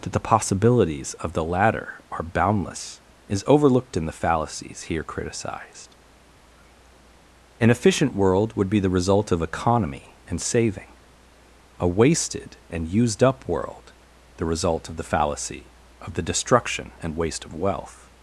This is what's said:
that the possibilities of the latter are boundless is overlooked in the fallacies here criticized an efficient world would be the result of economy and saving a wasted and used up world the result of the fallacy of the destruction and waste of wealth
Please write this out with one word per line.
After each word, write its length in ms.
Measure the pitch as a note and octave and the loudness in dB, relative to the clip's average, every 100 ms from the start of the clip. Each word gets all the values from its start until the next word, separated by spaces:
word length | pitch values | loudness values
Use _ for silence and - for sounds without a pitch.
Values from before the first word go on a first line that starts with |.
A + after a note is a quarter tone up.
that 120 | G2+ | -4
the 60 | G#2+ | -4
possibilities 920 | - A2 - F#2+ A2+ B2 E2+ D2 - | 2 2 4 4 4 6 2 0 -8
of 180 | - E2 | -8 -6
the 100 | F2 | -4
latter 600 | D#2+ F2 A2 - - - - | -2 2 2 2 -8 -16 -12
are 120 | - | -10
boundless 760 | E2+ - F2+ G#2+ D2+ - - - - - - | -4 0 2 0 -2 -8 -14 -16 -20 -20 -6
is 160 | G2+ | -6
overlooked 500 | - D3 D3 B2 - | 4 4 6 2 0
in 120 | F2+ D#2+ | -6 -6
the 40 | |
fallacies 720 | - F2 E2 D2+ - - - | -4 0 0 -2 -10 -14 -16
here 200 | - E2 | -6 -6
criticized 920 | D2+ - D2 - - - - - - - _ - _ - - _ - - - - - _ - _ _ - | -6 -8 -10 -10 -12 -12 -16 -20 -20 -20 _ -20 _ -20 -20 _ -20 -20 -20 -20 -20 _ -20 _ _ 2
an 100 | A2+ | 4
efficient 460 | A#2+ F#3+ F#3 C#3+ | 6 4 4 0
world 400 | G2+ G2 F#2 A2+ | 2 4 4 2
would 140 | - F#2+ | 0 2
be 100 | G#2 | 2
the 100 | F#2+ | 2
result 420 | F2+ F2+ G2 G#2+ | 2 4 2 2
of 120 | F2 | -2
economy 760 | E2 - - A#2+ E2 C#2 - - | -2 -2 2 2 0 -6 -18 -20
and 160 | - A2 | -8 -6
saving 560 | - B2 A2+ G2 - - _ _ _ _ - - _ - | -2 0 0 -2 -16 -20 _ _ _ _ -20 -20 _ -2
a 80 | F2+ | -2
wasted 720 | F2+ B2+ E3+ - - - - - | 4 4 4 -2 -8 -14 -20 -10
and 200 | E2+ E2 | -6 -2
used 340 | G#2 A#2+ G#2 | 2 0 4
up 260 | B2+ C3 - | 2 2 -4
world 460 | D#2 - - - - - - - - | -4 -4 -12 -20 -20 -20 -20 -20 -8
the 80 | |
result 440 | E2 E2 F2+ D#2+ - | -4 0 0 -2 -6
of 80 | E2 | -10
the 80 | |
fallacy 680 | - E2 D2+ C2 - C#2+ - - - - | -4 0 0 -2 -10 -12 -18 -20 -20 -16
of 140 | - | -10
the 100 | F2+ | -8
destruction 680 | E2+ - - B2 - - - - | -4 -4 2 2 2 -8 -10 -10
and 180 | E2+ D#2 | -8 -4
waste 260 | E2 - | -4 -6
of 100 | D2+ | -12
wealth 560 | D#2+ F#2+ E2+ - - - _ | -4 -4 -4 -8 -20 -20 _